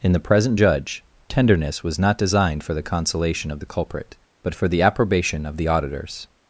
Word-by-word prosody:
In 90 - +3
the 90 - +3
present 105 +6 +3
judge, 105 -1 +2 0.2
tenderness 95 - +2
was 85 -2 -4
not 100 +3 +2
designed 95 -7 +1
for 85 - -5
the 75 -1 -5
consolation 80 -1 -2
of 75 - -9
the - - -11
culprit, - - -8 0.3
but - - -4
for 95 - -1
the 85 0 +1
approbation 95 -7 +2
of 75 +1 -9
the 80 -1 -2
auditors. 75 -4 -3
85 Hz, 195 wpm, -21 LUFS, 80-100 Hz, 0.3 s, In